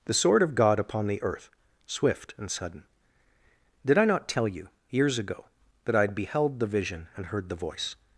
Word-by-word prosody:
The -, -, -2 dB
sword -, -, +6 dB
of 165 Hz, -8 st, +2 dB
God 105 Hz, -3 st, +5 dB
upon 105 Hz, 0 st, -3 dB
the 100 Hz, 0 st, -3 dB
earth, -, -, -5 dB, 0.4 s
swift -, -, -1 dB
and -, -, -10 dB
sudden! -, -, -6 dB, 1.0 s
Did 140 Hz, +2 st, +5 dB
I 215 Hz, -, +8 dB
not 200 Hz, -4 st, +2 dB
tell 115 Hz, -3 st, 0 dB
you, 95 Hz, -1 st, -9 dB, 0.2 s
years 135 Hz, -1 st, +2 dB
ago, 100 Hz, -, -7 dB, 0.4 s
that 120 Hz, -, 0 dB
I 105 Hz, -, +7 dB
had 100 Hz, -1 st, +1 dB
beheld 140 Hz, +6 st, -1 dB
the 115 Hz, -, 0 dB
vision 90 Hz, -5 st, -3 dB
and 95 Hz, -2 st, -9 dB
heard 95 Hz, 0 st, -6 dB
the 85 Hz, -, -5 dB
voice? 85 Hz, -, -5 dB
105 Hz, 200 wpm, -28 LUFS, 100-130 Hz, 1.0 s, I